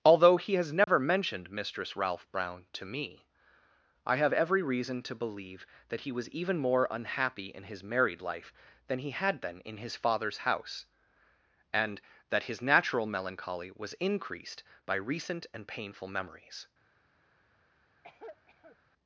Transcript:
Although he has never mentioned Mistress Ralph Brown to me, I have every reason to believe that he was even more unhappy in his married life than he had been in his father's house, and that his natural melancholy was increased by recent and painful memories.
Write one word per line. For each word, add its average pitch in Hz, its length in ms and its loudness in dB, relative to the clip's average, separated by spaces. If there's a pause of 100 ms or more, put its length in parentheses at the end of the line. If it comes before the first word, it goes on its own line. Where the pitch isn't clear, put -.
Although 170 340 10
he 190 180 0
has 165 180 0
never 185 260 4
mentioned 131 520 0
Mistress 101 440 -6
Ralph 92 360 -2
Brown 90 420 -4
to - 120 -10
me, 123 400 -10 (800)
I 123 120 2
have 151 180 4
every 180 320 4
reason 123 400 -2
to - 120 -8
believe 101 520 -8 (220)
that 117 120 -6
he 135 120 -6
was 117 160 -4
even 175 280 -2
more 127 320 4
unhappy 117 580 -4
in 95 180 -14
his 95 180 -12
married 104 380 2
life 85 320 -8 (340)
than 127 120 -2
he 139 120 -6
had 185 300 -2
been 87 200 -8
in 107 160 -12
his 110 200 -10
father's 110 420 0
house, - 460 -2 (880)
and 107 260 0 (300)
that 104 140 2
his 113 180 -6
natural 131 460 4
melancholy 92 680 -6
was 107 200 -10
increased 180 680 -6 (220)
by 95 100 -2
recent 147 580 -6
and 107 140 -12
painful 101 400 -10
memories. 95 640 -8 (2250)